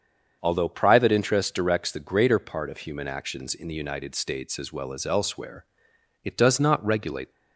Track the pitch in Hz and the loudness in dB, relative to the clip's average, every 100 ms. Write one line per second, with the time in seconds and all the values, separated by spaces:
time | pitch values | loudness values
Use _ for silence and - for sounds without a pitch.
0 | _ _ _ _ 85 87 85 - 104 120 | _ _ _ _ -2 0 -2 2 6 8
1 | 120 107 - 101 - - 90 87 - 78 | 6 2 2 0 0 -2 0 0 -2 -10
2 | 73 95 127 107 - 80 73 67 - 71 | -2 2 4 2 0 -6 -6 -8 -10 -8
3 | 69 69 - 67 65 - 85 78 73 69 | -8 -8 -10 -10 -10 -8 -6 -6 -6 -6
4 | 69 - - 67 65 - 69 76 67 67 | -8 -8 -6 -6 -8 -10 -8 -8 -8 -6
5 | 76 95 98 - - - _ _ _ _ | 0 0 0 -6 -12 -14 _ _ _ _
6 | _ _ - - 120 131 147 156 104 110 | _ _ -10 4 4 6 2 2 0 -2
7 | 87 65 65 _ _ | -2 -8 -10 _ _